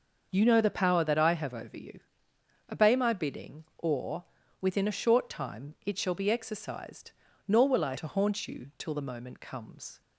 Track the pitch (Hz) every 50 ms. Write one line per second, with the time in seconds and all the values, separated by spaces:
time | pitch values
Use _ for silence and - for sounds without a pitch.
0 | _ _ _ _ _ _ - 185 214 240 233 226 214 208 - - 196 180 180 175
1 | 160 156 147 156 156 165 170 151 156 127 123 113 117 110 - - - - - -
2 | _ _ _ _ _ _ _ _ _ _ _ _ _ - - 151 220 214 247 262
3 | 254 233 233 185 160 143 - - 101 - 127 156 156 _ _ - - 165 151 127
4 | - 101 143 175 175 _ _ _ _ _ _ _ - 190 180 196 190 214 202 -
5 | - 240 226 247 240 - - - 139 117 104 110 135 147 - _ _ 196 175 -
6 | - 190 175 170 196 196 226 240 - - 214 - - - 120 - - - - -
7 | - - _ _ _ _ _ _ _ - 202 226 262 277 269 202 156 135 131 -
8 | - 147 - 196 202 214 208 - - - - - 139 143 _ _ - 160 147 143
9 | 139 135 123 117 120 127 127 - - - - 123 110 120 - - - - - _
10 | _ _ _